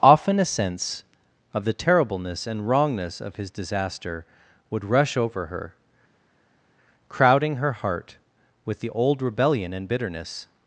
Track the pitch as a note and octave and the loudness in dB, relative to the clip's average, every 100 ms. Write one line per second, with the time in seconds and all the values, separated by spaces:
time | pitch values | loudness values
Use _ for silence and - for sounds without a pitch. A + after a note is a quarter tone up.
0 | C3 D3+ - G3 F3+ - G2 F2+ - - | 10 8 6 0 0 0 -2 -4 -8 -10
1 | _ _ _ _ _ G#2+ G#2 - E3 F3+ | _ _ _ _ _ -2 -2 0 4 4
2 | B2 F#2+ F2+ F2 A#2 A2 G#2 C3 D3 A2+ | 2 -2 -6 -6 -6 -6 0 2 2 0
3 | F2 - G#2+ - G2 - F#2+ G2 F#2+ - | -6 -8 -10 -8 -10 -8 -4 -2 -4 -6
4 | F2+ E2 - _ _ _ _ G#2+ G2 B2+ | -8 -10 -12 _ _ _ _ -6 0 2
5 | D3 C3 A#2 G2 E2 F2 E2+ _ _ _ | 2 0 -2 -4 -6 -8 -10 _ _ _
6 | _ _ _ _ _ _ _ _ _ _ | _ _ _ _ _ _ _ _ _ _
7 | _ - C3 C3+ D3+ C3+ C#3+ A#2 G#2 F2 | _ 2 4 6 2 -2 -4 -4 -4 -4
8 | - - _ _ _ _ - G#2 A#2 A2 | -8 -20 _ _ _ _ -8 -6 -6 0
9 | B2+ C3+ B2+ A2 C#3 C3+ F2+ F#2 F#2+ B2 | 0 0 -2 0 0 0 -2 -6 -4 -4
10 | G#2+ E2 E2 - - _ | -4 -8 -10 -14 -18 _